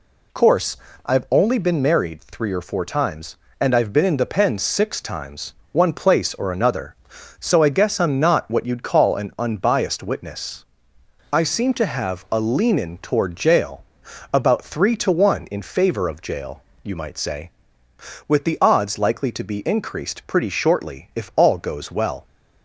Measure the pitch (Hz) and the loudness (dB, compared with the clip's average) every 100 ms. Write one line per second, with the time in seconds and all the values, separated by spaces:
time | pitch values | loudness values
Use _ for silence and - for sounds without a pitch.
0 | _ _ _ - 226 101 - - - - | _ _ _ 2 4 4 0 -10 -18 -14
1 | - 131 - 135 214 247 175 165 135 165 | 0 0 2 2 4 2 0 2 2 2
2 | 87 80 - - 110 92 - 127 107 147 | 0 -8 -16 -6 -2 -2 -4 -4 -2 -2
3 | 123 78 80 - _ _ 135 123 107 113 | -2 -4 -14 -18 _ _ 2 2 2 2
4 | 190 143 120 175 196 104 - - 214 - | 2 0 0 2 0 0 -4 -2 -2 -4
5 | - 85 69 71 - - _ 151 175 - | -8 -8 -8 -12 -16 -18 _ 2 2 4
6 | 190 156 92 - 98 90 120 87 69 _ | 4 4 0 -4 -4 2 0 0 -10 _
7 | _ - - - - 170 151 135 208 - | _ -20 -20 -14 0 4 4 4 0 2
8 | 170 135 160 156 - 113 123 120 - 165 | 0 2 2 2 0 -2 -2 -6 0 4
9 | 110 92 104 - 120 107 117 135 90 - | 4 2 -4 -4 -4 0 0 0 -2 -6
10 | 95 135 85 - - - _ _ _ _ | -6 -6 -8 -10 -12 -14 _ _ _ _
11 | _ _ _ 151 160 - 254 247 185 127 | _ _ _ 0 0 0 0 0 -2 -2
12 | 98 92 - 113 110 135 240 170 85 87 | -4 -6 -2 -2 0 0 2 2 -2 -8
13 | - 120 95 85 156 165 82 69 - _ | -2 0 0 0 2 2 2 -10 -20 _
14 | - - - 139 127 123 - 147 208 233 | -20 -20 -2 2 4 2 -2 0 0 2
15 | - 165 202 98 - 101 - - 190 110 | 0 2 2 2 -4 -8 -4 0 0 0
16 | 87 76 - 76 67 69 _ _ 101 87 | -4 -4 -8 -8 -8 -14 _ _ -10 -8
17 | 78 - - 73 85 _ _ _ _ _ | -8 -8 -8 -8 -10 _ _ _ _ _
18 | - - - 147 - 156 208 147 104 - | -20 -18 0 0 2 2 4 4 0 0
19 | 104 117 131 - 98 104 - 214 - 85 | 0 0 -4 -4 -6 -4 -2 -2 -4 -8
20 | 73 - - 185 110 - 156 175 78 67 | -8 -12 -2 -2 -2 0 2 0 -2 -12
21 | - 113 - - 165 90 90 73 - 87 | -8 -8 -2 2 4 2 -4 -6 -6 -4
22 | 107 65 _ _ _ _ | -4 -4 _ _ _ _